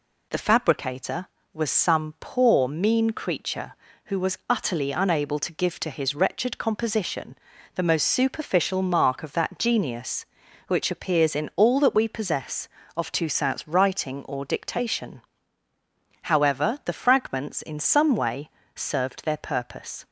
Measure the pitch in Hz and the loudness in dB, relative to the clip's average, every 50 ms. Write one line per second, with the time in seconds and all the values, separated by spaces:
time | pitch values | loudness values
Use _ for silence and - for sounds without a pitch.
0 | _ _ _ _ _ _ - - - - 214 240 - - 151 - - 135 127 131 | _ _ _ _ _ _ -6 -2 2 4 2 4 4 2 2 2 -2 -6 -6 -6
1 | - - 131 165 190 _ _ _ _ _ _ 156 156 147 - - - - 165 156 | -6 -4 -4 -4 -6 _ _ _ _ _ _ -4 -2 0 0 0 4 4 2 2
2 | 156 156 147 _ - - - 254 254 240 190 143 127 127 147 160 185 220 226 226 | 0 -4 -10 _ -16 -6 0 4 4 6 6 4 4 2 0 0 2 2 4 4
3 | 226 226 220 - - 185 156 - - - - - 127 139 - _ _ - - _ | 2 2 0 -2 -4 -4 -4 -4 -6 -8 -6 -6 -8 -10 -12 _ _ -20 -20 _
4 | _ - 196 190 180 190 - _ _ - 240 - - - 185 156 139 139 135 151 | _ -4 -2 -2 0 -2 -2 _ _ -2 -2 -2 0 -2 -2 0 0 0 0 0
5 | 190 190 170 151 147 139 147 147 - - 160 - 180 175 - - - 151 131 - | 2 2 2 2 2 0 -2 -2 -2 -6 -4 -2 -2 -2 -2 -4 -8 -8 -4 -4
6 | 135 - 143 147 - - - - - 247 - _ - 226 214 - 240 220 - 220 | -4 -4 0 0 0 0 0 -4 -6 -6 -6 _ -2 -2 -2 -2 -4 0 0 -2
7 | - - - - - - - _ _ - - - - - _ - 175 170 165 156 | -2 -2 -6 -8 -10 -10 -16 _ _ -20 -20 -20 -20 -8 _ 0 2 4 4 4
8 | - - - - 254 269 - - 294 - - 175 - - 190 190 190 185 180 165 | 2 0 2 2 2 0 0 -4 -4 2 2 2 2 2 -2 0 0 2 2 4
9 | 147 127 - - - 147 - 170 165 - 165 - - 233 240 226 170 131 117 120 | 4 2 2 0 -10 -4 -2 -2 -2 -2 -4 -2 0 2 2 2 2 0 -4 -6
10 | 120 - - - - _ _ _ _ - - - _ _ 185 170 - - 175 _ | -8 -8 -8 -8 -10 _ _ _ _ -20 -20 -20 _ _ -2 -2 0 -2 -6 _
11 | - - 180 165 160 156 - 151 156 - _ - 208 240 254 277 285 226 - 214 | -2 0 4 4 4 4 2 -2 -4 -2 _ 4 4 6 6 4 4 4 4 4
12 | 226 220 - - 214 - 160 135 - - - - - _ _ - - - _ - | 0 0 -4 -6 -2 0 0 -2 -2 -6 -10 -10 -10 _ _ -20 -20 -8 _ -6
13 | - - - - 170 156 - - 151 135 131 - - - 156 180 196 196 185 - | -4 -4 -2 -2 -2 -2 -2 0 -2 -2 -2 -4 -8 0 2 4 4 4 2 -4
14 | - 135 131 143 - - 143 135 139 - 165 - - - - - 247 226 - - | -6 -6 -8 -8 -8 -6 -6 -6 -2 -2 -4 -4 -4 -6 -4 -4 -4 -4 -4 -6
15 | - 117 - 123 _ _ _ _ _ _ _ _ _ _ _ _ _ _ _ _ | -8 -12 -14 -18 _ _ _ _ _ _ _ _ _ _ _ _ _ _ _ _
16 | _ _ _ _ - - 165 147 147 143 135 131 147 190 262 294 _ - 165 - | _ _ _ _ -2 0 2 4 4 2 2 2 0 -2 -2 -2 _ -6 -6 0
17 | - 247 254 269 - - - 131 143 151 - - - - 156 151 - - - 285 | 4 4 4 4 2 -2 -6 -4 -4 -6 -8 -10 -8 -8 -8 -4 -2 2 2 4
18 | 311 320 240 151 123 113 120 135 151 - _ _ _ _ _ - - - - 135 | 4 4 2 2 0 -2 -2 -4 -8 -12 _ _ _ _ _ -12 -8 -2 0 0
19 | 127 131 - - - 156 151 - - - 143 127 123 _ - 117 - - - - | 0 -2 -4 -4 -4 -4 -2 -2 -4 -4 -4 -4 -4 _ -14 -14 -12 -12 -14 -14
20 | - _ | -16 _